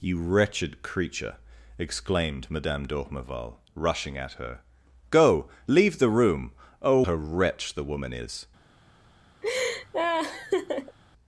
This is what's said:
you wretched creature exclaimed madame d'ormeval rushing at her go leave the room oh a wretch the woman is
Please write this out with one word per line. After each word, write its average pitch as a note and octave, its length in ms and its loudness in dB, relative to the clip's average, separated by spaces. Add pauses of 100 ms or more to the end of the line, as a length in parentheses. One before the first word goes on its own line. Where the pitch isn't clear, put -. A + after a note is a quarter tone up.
you F2+ 160 0
wretched F2+ 640 2
creature - 540 -4 (420)
exclaimed E2 720 -4
madame D2 380 -4
d'ormeval C2 720 -8 (160)
rushing D#2 420 -2
at C2 160 -10
her B1 280 -12 (500)
go B2 360 6 (200)
leave F3 320 4
the B2+ 100 6
room F#2 440 2 (280)
oh C3 260 4
a F2 80 2
wretch D#2+ 600 -2
the D2 100 -6
woman C#2 280 -6
is A#1+ 340 -10 (2750)